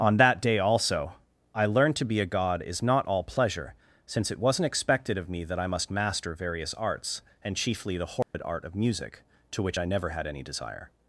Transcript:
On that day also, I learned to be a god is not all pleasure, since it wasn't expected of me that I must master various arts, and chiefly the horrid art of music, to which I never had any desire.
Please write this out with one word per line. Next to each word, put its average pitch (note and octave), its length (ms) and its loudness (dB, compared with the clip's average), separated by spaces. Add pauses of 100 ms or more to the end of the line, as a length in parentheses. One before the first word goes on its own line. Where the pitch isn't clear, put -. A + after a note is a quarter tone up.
On G#2+ 160 6
that B2+ 240 8
day A2+ 160 4
also, F#2+ 560 2 (400)
I G#2+ 140 2
learned C3+ 300 4
to C#3 80 0
be A2 140 0
a G2+ 60 2
god F2+ 380 0
is - 180 -6
not B2+ 240 2
all F#2+ 160 2
pleasure, F2 540 -2 (320)
since - 240 -2
it - 80 -6
wasn't C3 260 2
expected C3 500 0
of F2 140 -4
me F2 140 -4
that F2 160 -4
I F2+ 80 -2
must F2+ 240 -4
master G2 420 -2
various E2 400 -6
arts, - 480 -4 (220)
and G2+ 120 -4
chiefly G2+ 420 -2
the F2 100 -2
horrid - 360 -4
art E2 220 -6
of E2+ 80 -12
music, G2 480 -2 (300)
to - 100 -4
which F#2 160 -2
I F2+ 80 0
never F2+ 240 -2
had D#2+ 180 -6
any D2 160 -8
desire. A#1 480 -10 (200)